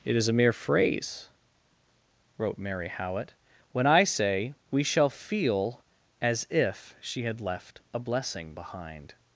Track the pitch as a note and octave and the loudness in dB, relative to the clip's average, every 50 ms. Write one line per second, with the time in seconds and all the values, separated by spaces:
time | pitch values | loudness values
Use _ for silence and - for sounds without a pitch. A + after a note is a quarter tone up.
0 | _ - A#2 A#2 G#2+ A2+ A2+ A#2+ A#2+ A#2+ A2+ - - - C#3+ E3 - - - - | _ 0 0 2 2 2 4 6 6 4 4 2 0 2 4 4 4 2 0 -2
1 | - - - - - - _ _ _ _ _ _ _ _ _ _ _ _ _ _ | -6 -10 -12 -14 -18 -20 _ _ _ _ _ _ _ _ _ _ _ _ _ _
2 | _ _ _ _ _ _ _ - A2+ G2+ - - G2 G2 F#2+ F#2 E2+ E2 - - | _ _ _ _ _ _ _ -4 -2 -2 -2 -4 -6 -6 -6 -6 -6 -6 -6 -6
3 | F#2+ F#2 F#2 G2+ B2 - _ _ _ _ _ _ _ _ - B2 B2+ C#3+ D#3 F3 | -6 -4 -4 -6 -6 -8 _ _ _ _ _ _ _ _ -2 2 4 6 6 6
4 | G3+ G3 - - G#2+ G2+ G2 F#2+ G#2+ C3 C#3+ _ _ _ - C#3 D3 - - E3+ | 6 4 0 0 0 0 2 0 -2 -4 -8 _ _ _ 0 0 0 2 4 4
5 | D3 C#3 - - - - G#3+ G#3+ F3+ B2 G#2 G2 G2 A2+ B2 - _ _ _ _ | 4 4 2 -6 -6 -4 -2 0 2 2 2 2 0 -2 -4 -8 _ _ _ _
6 | _ _ _ _ - A#2+ A#2 A#2 - _ - E3 C3 G2 - - - - - - | _ _ _ _ 0 0 0 0 -4 _ 2 2 2 2 -2 -6 -18 -20 -20 -14
7 | - - - A#2+ A#2 A#2 A2 A2 G#2 F#2 F2+ F2 - - _ - _ _ - B2 | -12 -8 -8 -4 -4 -4 -4 -4 -4 -6 -6 -6 -8 -18 _ -20 _ _ -8 -8
8 | B2 A#2 A#2 C3 B2+ - - F#2 E2 D#2+ D2+ F#2+ - - - F#2 E2+ D#2+ D#2+ D2+ | -4 -2 -4 -2 -2 -4 -8 -8 -10 -10 -12 -12 -12 -12 -12 -12 -10 -12 -12 -14
9 | C#2+ C#2 - _ _ _ _ | -16 -18 -20 _ _ _ _